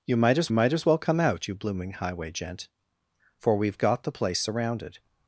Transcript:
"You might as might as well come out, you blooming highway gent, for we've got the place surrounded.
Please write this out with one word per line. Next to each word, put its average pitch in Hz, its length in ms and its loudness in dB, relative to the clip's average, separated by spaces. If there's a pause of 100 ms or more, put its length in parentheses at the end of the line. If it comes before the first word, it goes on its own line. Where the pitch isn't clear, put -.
"You 123 120 2
might 117 200 6
as 165 140 -2
might 113 200 4
as 165 140 0
well 165 120 4
come 165 220 0
out, 135 280 0
you 98 80 -6
blooming 95 380 -6
highway 87 380 -6
gent, 90 360 -10 (720)
for 110 180 2
we've 101 220 -2
got 117 260 2
the 147 80 -4
place 92 280 -2
surrounded. 113 640 -4 (280)